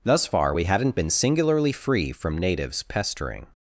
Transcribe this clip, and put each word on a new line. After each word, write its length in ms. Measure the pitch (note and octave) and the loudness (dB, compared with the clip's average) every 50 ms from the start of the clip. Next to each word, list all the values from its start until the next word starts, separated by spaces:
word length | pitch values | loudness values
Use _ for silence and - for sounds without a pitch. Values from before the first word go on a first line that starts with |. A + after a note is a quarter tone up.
| _ | _
Thus 220 | A#2 C#3 D#3+ - | 4 2 2 2
far 300 | - - F2 D2 C#2 D2 | 2 2 2 2 2 2
we 100 | E2+ E2+ | 0 2
hadn't 320 | F#2 G2 G#2 B2+ C3+ - | 2 2 2 2 0 0
been 140 | - D#2+ D#2+ | 0 -2 0
singularly 640 | - - - B2+ D3+ E3 D#3+ D#3 D#3 D3+ D3+ C#3+ | 0 2 2 2 2 2 2 2 2 2 2 0
free 400 | C3 - - - C3+ G#2 D#2 C2 | -2 -2 -2 0 0 2 0 -2
from 260 | B1+ - - E2 D#2 | -6 -4 -4 -4 -2
natives 460 | D#2+ F2+ F#2 F2 C#2+ C#2 C2 - - - | 0 0 0 0 0 -4 -4 -6 -8 -8
pestering. 640 | - - G#2+ G2+ - - - C#2+ B1+ G#1 G1+ - - _ _ _ | -4 -4 -4 -4 -4 -6 -6 -8 -8 -8 -10 -14 -18 _ _ _